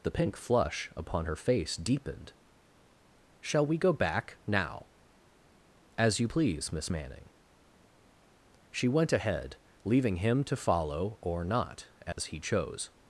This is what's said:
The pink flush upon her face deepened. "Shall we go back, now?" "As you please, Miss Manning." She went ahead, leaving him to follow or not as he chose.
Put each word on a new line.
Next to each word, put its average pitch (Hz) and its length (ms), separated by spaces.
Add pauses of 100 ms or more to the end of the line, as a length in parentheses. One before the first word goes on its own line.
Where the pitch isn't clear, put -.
The - 80
pink - 280
flush - 580
upon 80 300
her 80 100
face 120 400
deepened. - 580 (1080)
"Shall 147 240
we 160 120
go 180 140
back, 98 460 (100)
now?" 101 400 (1080)
"As 113 240
you 117 80
please, 113 440
Miss 78 200
Manning." 71 400 (1400)
She - 180
went 151 260
ahead, 87 420 (280)
leaving 110 340
him 120 260
to 135 120
follow 85 680
or 85 220
not 90 440 (180)
as - 200
he 80 140
chose. - 500 (200)